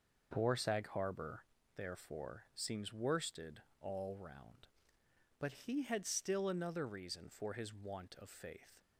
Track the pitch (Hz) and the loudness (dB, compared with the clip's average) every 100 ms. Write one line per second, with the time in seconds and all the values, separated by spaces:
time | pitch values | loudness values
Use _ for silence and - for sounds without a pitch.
0 | _ _ _ 104 117 123 - 107 104 101 | _ _ _ 4 6 6 4 2 2 0
1 | 95 92 78 120 - _ _ - 92 90 | 0 0 -4 -6 -12 _ _ -4 -4 -4
2 | - 78 65 107 - - - 107 101 110 | -6 -4 -4 -6 -12 -6 -2 0 -2 0
3 | 123 160 - - 80 73 - _ 95 95 | 2 4 2 -4 -8 -10 -18 _ -2 0
4 | 95 98 87 69 57 57 - _ _ _ | 0 -4 -8 -10 -14 -18 -20 _ _ _
5 | _ _ _ _ 143 - - 277 240 226 | _ _ _ _ -4 -4 0 2 4 2
6 | - - - 196 196 180 175 170 131 98 | 2 0 4 4 4 4 2 2 0 0
7 | 90 87 - - 107 104 107 104 101 98 | -4 -6 -6 -2 -2 0 -2 -4 -4 -4
8 | 90 - 98 - 87 - - - _ | -4 -10 -12 -8 -8 -8 -14 -20 _